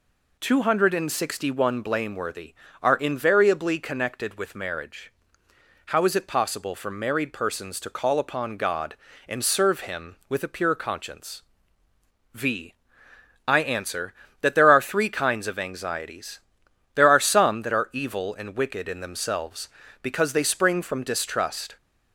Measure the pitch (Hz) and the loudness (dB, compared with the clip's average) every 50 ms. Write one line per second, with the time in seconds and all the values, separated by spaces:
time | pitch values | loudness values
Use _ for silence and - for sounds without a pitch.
0 | _ _ _ _ _ _ _ _ - - 247 277 208 220 220 202 202 190 180 170 | _ _ _ _ _ _ _ _ 0 2 2 4 4 2 4 4 4 4 4 2
1 | 165 151 - - 170 151 - - 156 139 131 131 131 123 123 120 107 110 113 113 | -2 -2 -2 -4 -4 -4 -4 -4 -4 -4 2 2 2 2 2 0 -2 0 0 0
2 | 113 107 101 92 90 85 82 87 80 - _ _ - - - - - 123 139 - | -2 -4 -6 -6 -6 -8 -8 -10 -16 -16 _ _ -20 -20 -18 0 2 2 2 2
3 | 143 147 147 127 135 160 196 208 208 202 185 156 165 170 160 160 - - 147 127 | 0 -4 -4 2 2 4 6 6 6 6 4 2 0 -4 -4 -4 -4 -8 -4 -4
4 | 127 123 - - 117 107 - 98 98 - - 98 98 92 87 80 73 - - - | -4 -4 -4 -6 -8 -8 -6 -8 -10 -10 -8 -8 -6 -6 -6 -6 -8 -10 -16 -20
5 | - - _ _ _ _ _ _ _ _ _ _ _ _ _ _ _ - - 160 | -20 -20 _ _ _ _ _ _ _ _ _ _ _ _ _ _ _ 0 0 2
6 | 175 185 185 190 - - - 127 110 - - 104 95 98 90 - - 104 98 101 | 2 2 0 0 -4 0 0 0 0 0 -4 -8 -8 -8 -10 -6 -8 -8 -6 -4
7 | 110 123 143 156 151 135 - - 120 107 - - 101 95 92 - - 104 _ - | -4 -2 -2 -2 -4 -6 -6 -4 -2 -2 -2 -4 -10 -10 -10 -10 -12 -10 _ -2
8 | - 127 139 147 139 - - 127 120 113 107 101 107 92 87 80 80 78 - _ | 0 2 2 0 -2 -4 -6 -6 -6 -6 -4 -2 -2 0 0 -2 -4 -8 -10 _
9 | - - - - - - 113 123 117 - - - 196 196 180 - - - 90 85 | -20 -20 -20 -20 -12 -10 -6 -2 -2 0 2 4 2 2 2 0 -6 -10 -10 -10
10 | 82 85 - _ _ _ - 147 - - - - 175 165 160 - - 117 98 82 | -10 -14 -20 _ _ _ -4 -4 -4 -6 -4 0 0 0 0 0 -2 -6 -6 -6
11 | - - 73 - - - - - _ _ _ _ _ _ _ _ _ _ _ _ | -8 -14 -14 -14 -14 -14 -16 -16 _ _ _ _ _ _ _ _ _ _ _ _
12 | _ _ _ _ _ _ - 110 127 135 117 90 82 87 _ _ _ _ _ _ | _ _ _ _ _ _ -12 -4 -4 -4 -4 -4 -10 -16 _ _ _ _ _ _
13 | - - - - _ _ _ _ _ - 135 151 156 139 123 107 98 - - 87 | -20 -20 -20 -20 _ _ _ _ _ 2 2 2 2 0 -4 -4 -4 -4 -6 -6
14 | 87 92 _ - - _ _ _ - 143 - 160 151 151 147 139 - - - 202 | -8 -8 _ -20 -20 _ _ _ -2 2 4 8 8 10 10 8 6 2 -2 -2
15 | 214 220 - - 139 131 120 110 98 104 95 101 95 92 92 87 95 90 85 82 | -2 0 -2 0 0 0 0 0 -4 -6 -4 -4 -6 -6 -8 -8 -6 -4 -4 -6
16 | 80 80 78 90 - - - - _ _ _ _ _ _ _ _ _ _ _ 143 | -6 -10 -14 -16 -14 -16 -16 -16 _ _ _ _ _ _ _ _ _ _ _ 6
17 | 147 143 143 139 - - - 208 190 127 107 113 113 120 110 110 113 - - 131 | 8 8 8 8 6 4 6 6 6 6 2 -2 -4 0 0 0 -2 -2 -6 -8
18 | 139 123 104 101 92 98 104 101 104 104 95 120 135 131 - 101 87 98 90 90 | -8 -6 -4 -4 -4 -4 -6 -8 -10 -8 -4 -4 -4 -4 -4 -8 -8 -8 -8 -8
19 | 92 87 87 - - - 104 87 82 82 - - - - _ - - - - _ | -10 -10 -8 -8 -4 -2 -2 -4 -4 -8 -10 -14 -14 -14 _ -20 -20 -20 -20 _
20 | - 131 - - 160 143 131 151 147 - - - 185 180 175 180 170 - 151 127 | -8 -6 0 0 0 2 2 0 0 0 0 2 2 2 2 0 -2 -4 -6 -4
21 | 123 - 117 - - - - 117 92 78 - - - - - _ _ _ _ _ | -4 -4 -4 -4 -4 -4 -2 -2 -2 -2 -4 -8 -12 -12 -16 _ _ _ _ _
22 | _ _ | _ _